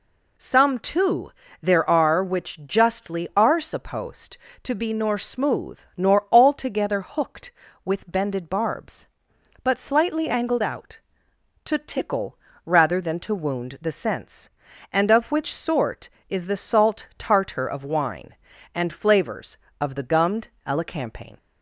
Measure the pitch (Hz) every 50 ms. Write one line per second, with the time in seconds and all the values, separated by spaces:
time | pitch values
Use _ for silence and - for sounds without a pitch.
0 | _ _ _ _ _ _ _ _ - - - 254 277 285 262 233 - - - 339
1 | 392 349 185 127 90 67 _ _ _ - - _ - 175 185 165 - 170 170 165
2 | 160 156 156 175 196 180 185 180 175 - - 160 147 135 - 220 226 233 226 -
3 | - - 165 170 175 - _ 202 214 254 320 339 - - - 139 _ - - 117
4 | 98 76 - - - - - - - - - - _ - 247 190 226 220 220 220
5 | 220 214 208 202 - - - 254 269 294 247 143 95 65 - - - _ _ -
6 | 180 196 196 202 - _ - 240 254 277 285 - - 254 196 214 208 202 208 202
7 | 190 - - - 262 - _ - - - _ _ - - _ _ _ 185 196 196
8 | - - - 190 196 202 190 196 175 - 185 202 226 196 131 - - - - -
9 | - _ _ _ _ _ _ _ _ _ _ - _ 254 262 - - - 277 294
10 | 339 359 - 320 320 - 214 240 240 233 240 240 214 147 123 110 - _ - -
11 | _ _ _ _ _ _ _ _ _ _ _ _ _ - 302 - _ - - 269
12 | - - 151 120 104 95 _ _ _ _ _ _ _ - 175 175 160 156 175 185
13 | 175 165 156 - - - 214 185 151 147 135 123 120 127 151 - 165 165 - -
14 | - 226 180 120 - - - - - - _ _ _ _ - - - _ - 196
15 | 202 202 220 233 226 - 294 311 311 - - - - - 320 285 170 117 - _
16 | - - _ _ _ _ 190 185 170 180 202 190 - - - 214 208 226 208 -
17 | - - _ _ - - 214 196 190 - - - 131 - - 139 135 139 156 151
18 | 143 120 95 67 - - - _ _ _ - - - _ _ 175 175 170 - -
19 | - 208 214 196 160 123 101 - - - - _ _ _ _ _ 147 139 131 139
20 | 131 - 160 160 165 175 202 226 214 - _ _ _ - 139 151 170 - - 165
21 | 127 110 _ - - - - _ _ _ _ _